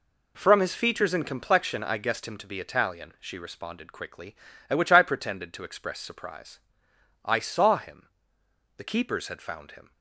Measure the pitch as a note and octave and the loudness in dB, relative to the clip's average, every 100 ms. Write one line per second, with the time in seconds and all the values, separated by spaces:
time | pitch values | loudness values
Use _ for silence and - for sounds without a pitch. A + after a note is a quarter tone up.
0 | _ _ _ - F#3+ G3+ F#3 - A#3 A3+ | _ _ _ 0 6 6 6 0 -2 0
1 | G3 E3+ C#3+ C3 - F3+ - A2+ G#2+ A2 | 0 0 -2 -8 2 2 2 -6 -4 -2
2 | A#2 A2+ - G#2+ G2+ F#2+ F2+ B2+ G#2+ F2 | -2 -4 -6 -12 -10 -8 -2 0 0 -4
3 | D#2 _ - F#2 E2+ - E2+ E2+ D#2+ - | -16 _ -12 -12 -12 -12 -12 -12 -16 -12
4 | E2 - F2 _ - - - D3 E3+ F3+ | -12 -12 -16 _ -20 -20 -2 0 8 8
5 | F3 C3+ A2+ F#2+ F2 - F2 - - - | 8 0 -2 -6 -8 -10 -12 -8 -8 -8
6 | - - F2 D#2+ - - _ _ _ _ | -12 -12 -12 -12 -18 -20 _ _ _ _
7 | _ _ - A2+ - - G3+ F3 - D2 | _ _ -2 0 0 4 4 4 -2 -20
8 | _ _ _ _ _ _ _ - - A3+ | _ _ _ _ _ _ _ -16 -4 -2
9 | B3 F#2+ - F2 - D#2+ C#2+ - - _ | 0 -4 -4 -10 -8 -10 -12 -20 -20 _